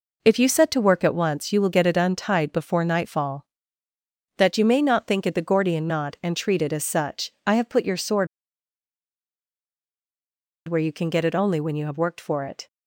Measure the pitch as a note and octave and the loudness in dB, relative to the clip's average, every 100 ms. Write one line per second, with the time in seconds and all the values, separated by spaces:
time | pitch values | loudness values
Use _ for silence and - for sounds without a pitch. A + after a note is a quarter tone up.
0 | _ _ A3+ A3 B3+ - D#4 C4+ G3+ F3+ | _ _ 2 4 2 4 2 4 2 4
1 | E3+ E3+ E3 D3 - G3+ G3 F3+ F3 E3+ | 2 0 -2 -4 -2 0 2 2 2 2
2 | F3+ F#3 - F#3 D3+ E3 - F3 E3+ E3+ | 0 -2 -2 -2 0 -4 -2 -2 0 -2
3 | - D#3+ C#3+ C#3 _ _ _ _ _ _ | -2 -4 -4 -8 _ _ _ _ _ _
4 | _ _ _ - F#3 - A3 C4 D4 A#3 | _ _ _ 0 2 4 2 4 2 0
5 | - G3 F#3 E3+ E3 G3 F#3+ D#3+ D#3+ D#3+ | 0 -2 0 -4 0 0 2 -2 -2 -4
6 | D3 - F3 E3+ - F#3 D3 D3+ - E3 | -4 -6 -6 -4 -2 0 0 -4 -2 -2
7 | D3 - - _ - A3 A#3 B3+ - F#3 | -4 -6 -12 _ 0 0 2 -2 -2 -6
8 | - G#3 F3+ _ _ _ _ _ _ _ | -2 -2 -2 _ _ _ _ _ _ _
9 | _ _ _ _ _ _ _ _ _ _ | _ _ _ _ _ _ _ _ _ _
10 | _ _ _ _ _ _ E3 E3+ D#3+ - | _ _ _ _ _ _ -4 -2 -2 -2
11 | E3 E3 D#3+ E3+ G3+ E3 D#3 D3+ D3+ D3 | -2 0 0 0 0 0 -2 -4 -4 -2
12 | E3+ - - D3 C#3 - - _ | -4 -4 -6 -4 -4 -12 -18 _